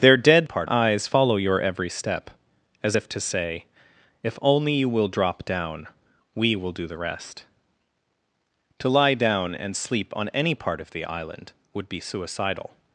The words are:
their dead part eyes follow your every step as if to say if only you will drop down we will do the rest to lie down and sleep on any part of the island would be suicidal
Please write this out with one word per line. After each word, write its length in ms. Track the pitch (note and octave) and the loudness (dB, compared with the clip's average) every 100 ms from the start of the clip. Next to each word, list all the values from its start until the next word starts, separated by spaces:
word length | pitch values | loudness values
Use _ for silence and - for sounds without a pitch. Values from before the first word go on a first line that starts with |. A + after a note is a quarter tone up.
their 160 | C3 C3 | 8 8
dead 320 | D3 E3 | 8 6
part 260 | D#3+ F#2 | 4 -6
eyes 440 | E2 A#2+ A2+ G#2 - | 0 2 2 0 2
follow 280 | C3+ C3 G#2 | 2 4 2
your 240 | G2 F#2+ | 2 0
every 300 | F#2+ F2+ F2+ | 0 -4 -6
step 400 | - G#2+ F2 - _ _ _ _ _ | -6 -6 -6 -8 _ _ _ _ _
as 140 | G#2+ | -2
if 140 | G#2 - | -2 -2
to 120 | G#2 | -8
say 460 | - F#2+ E2+ E2 _ _ _ _ _ _ | -4 -4 -4 -8 _ _ _ _ _ _
if 160 | A2+ - | -8 0
only 340 | C#3 C#3+ D3 | 2 2 2
you 140 | C#3+ C3 | 0 2
will 200 | A2+ G2+ | 2 0
drop 360 | F#2+ F#2 F2 | 0 -2 -2
down 440 | - F#2 E2 D#2 E2 _ _ _ _ - | -6 -4 -4 -8 -14 _ _ _ _ -2
we 200 | A#2 G#2 | 0 0
will 160 | F2+ | -4
do 140 | F2 E2 | -6 -8
the 160 | E2+ | -6
rest 440 | E2+ E2 - - - _ _ _ _ _ _ _ _ _ _ _ _ _ | -8 -8 -14 -20 -20 _ _ _ _ _ _ _ _ _ _ _ _ _
to 120 | C3 | 2
lie 260 | C#3 C#3+ B2+ | 4 4 2
down 400 | A#2 G2+ F2+ F2 | 2 2 -2 -6
and 200 | G2 F#2+ | -8 -8
sleep 380 | - A#2+ - - | -4 -4 -4 -6
on 140 | G#2 | -4
any 240 | C3+ E3 | -2 -2
part 260 | D3 - E2 | -2 -4 -6
of 120 | - | -8
the 120 | E2 | -10
island 480 | D#2+ E2+ D#2+ - - _ _ | -8 -8 -10 -12 -18 _ _
would 160 | G#2 G2 | -12 -8
be 100 | F2 | -10
suicidal 760 | - G#2 F2 - G2 F#2+ - _ _ | -8 -8 -8 -6 -4 -6 -10 _ _